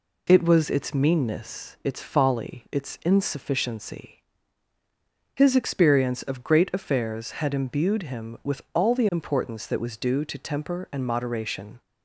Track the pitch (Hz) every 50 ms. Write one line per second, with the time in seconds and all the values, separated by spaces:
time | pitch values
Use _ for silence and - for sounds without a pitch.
0 | _ _ _ _ _ - 185 180 170 165 170 165 151 - - 143 - - - 135
1 | 135 156 175 165 135 110 101 92 113 - - - - - - _ _ 135 131 -
2 | - - - 151 135 135 127 117 - - - 120 _ _ - 143 - - - -
3 | _ 175 196 196 185 - - 143 - - 135 - - 123 117 107 - - - -
4 | - - _ _ _ _ _ _ _ _ _ _ _ _ _ _ _ _ _ _
5 | _ _ _ _ _ _ _ - 277 277 247 262 - - - - 180 151 143 135
6 | 131 127 123 - - - 135 123 - - 156 156 175 - - 202 - - 147 127
7 | 117 113 110 113 117 - - - 151 143 139 135 135 127 - 143 160 190 214 214
8 | 185 131 127 117 110 113 117 - _ 139 135 - - _ _ 160 190 226 247 247
9 | 240 202 180 170 - - 147 131 - - 117 110 - - 123 - 117 120 110 -
10 | - 123 127 139 151 - - 139 - - 147 143 147 - 175 180 185 _ - 135
11 | 127 123 117 120 123 120 120 113 110 - - - 101 107 117 120 _ _ _ _